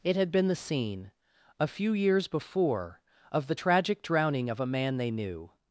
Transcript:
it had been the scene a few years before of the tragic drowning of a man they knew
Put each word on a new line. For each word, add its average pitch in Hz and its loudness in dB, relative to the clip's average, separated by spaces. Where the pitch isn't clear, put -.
it 180 2
had 185 2
been 185 4
the 185 2
scene 104 -4
a 151 2
few 214 -2
years 196 2
before 139 -2
of 143 0
the 160 0
tragic 180 2
drowning 151 0
of 113 -4
a 127 -2
man 131 0
they 123 -2
knew 92 -6